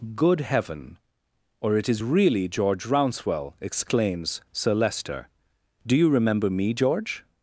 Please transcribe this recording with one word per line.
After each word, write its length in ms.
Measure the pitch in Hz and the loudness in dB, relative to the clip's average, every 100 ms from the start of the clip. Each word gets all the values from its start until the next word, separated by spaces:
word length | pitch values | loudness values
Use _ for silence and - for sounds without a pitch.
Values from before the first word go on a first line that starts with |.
| 113 | -10
"Good 260 | 110 165 175 | 2 2 2
heaven, 560 | 131 131 101 76 64 - _ _ _ _ _ _ | 0 -2 -2 -10 -12 -20 _ _ _ _ _ _
or 180 | 110 107 | 0 0
it 100 | 101 | 2
is 160 | 107 | -2
really 460 | 113 175 190 107 90 | 0 4 4 2 -2
George 380 | 110 98 95 | 0 0 -2
Rouncewell!" 720 | 110 143 139 - - 78 69 - | 0 0 0 -2 -4 -4 -6 -10
exclaims 800 | - - - 120 107 87 82 - _ | -8 -8 -2 0 0 -2 -6 -10 _
Sir 200 | - 120 | -4 0
Leicester. 560 | 104 113 - - 67 - _ _ _ _ _ | 0 0 -2 -8 -10 -12 _ _ _ _ _
"Do 120 | - 131 | 0 4
you 120 | 165 | 4
remember 400 | 135 113 107 101 | 4 4 2 0
me, 240 | 95 101 | 0 -2
George?" 520 | 117 131 175 220 - _ _ | 0 0 0 -6 -12 _ _